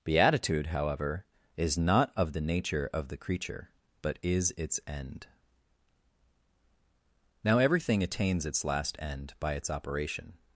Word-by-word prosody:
Beatitude, 75 -1 +5
however, 75 +2 -2 0.3
is 80 0 +1
not 85 +5 +5
of 85 -5 +1
the 80 - -3
nature 80 -3 -1
of 75 -5 -4
the - - -8
creature, 90 -1 -5 0.3
but - - -3
is 90 +1 +2
its 80 -2 -1
end. 70 -3 -10 2.2
Now 110 +2 +6
everything 130 - +4
attains 90 -2 0
its 75 -1 0
last 70 0 -1
end 70 -2 -8
by 75 -1 -1
its 70 - -4
operation. 75 +1 -4
80 Hz, 130 wpm, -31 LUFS, 75-90 Hz, 2.2 s, Now